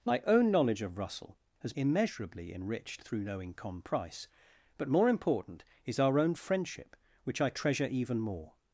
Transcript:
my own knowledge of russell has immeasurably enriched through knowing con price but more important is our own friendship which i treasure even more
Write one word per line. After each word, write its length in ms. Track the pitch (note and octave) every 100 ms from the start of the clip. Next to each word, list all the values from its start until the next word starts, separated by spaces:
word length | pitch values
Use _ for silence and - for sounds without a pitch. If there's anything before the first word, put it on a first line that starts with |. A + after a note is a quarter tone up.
my 180 | - B2
own 240 | - A3+ A#3
knowledge 320 | F#3 B2+ G#2+
of 160 | G2+ F2+
russell 400 | F#2+ - - - _ _
has 140 | A2+
immeasurably 800 | - C3+ E3 A3 - F#2 F2 E2+
enriched 480 | F2+ F#2+ A2+ - -
through 220 | - A2+
knowing 300 | G2+ G2 F2+
con 280 | F2+ G#2+ F2+
price 460 | - C#3+ E2+ - - _ _ _ _ -
but 120 | C3
more 180 | D3+ A#3+
important 560 | A3+ - A#2 - E2+ - _ -
is 140 | A#2+
our 200 | C3+ C#3
own 160 | D#3+ E3
friendship 640 | - F#3+ F3+ - - - _ _
which 160 | - -
i 100 | C3+
treasure 380 | - D3+ C3+ C#3
even 320 | B2+ A#2+ A#2
more 340 | A2 F2+ D#2 _ _